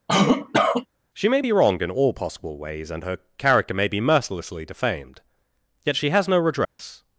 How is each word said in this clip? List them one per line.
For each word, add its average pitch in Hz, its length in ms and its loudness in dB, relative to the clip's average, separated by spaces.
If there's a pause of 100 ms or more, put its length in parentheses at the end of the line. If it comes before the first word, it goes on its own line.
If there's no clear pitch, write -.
(1120)
She - 160 0
may 269 120 2
be 262 140 0
wrong 110 300 4
in 87 80 -2
all 123 220 2
possible 80 460 -8
ways, 78 320 -8
and 82 140 -8
her 92 140 -6 (200)
character 123 360 2
may 98 140 0
be 101 120 -2
mercilessly 101 640 -2
defamed; 78 560 -6 (640)
yet 143 120 -2
she 143 140 -2
has 185 180 2
no 185 100 2
redress. - 640 -4 (160)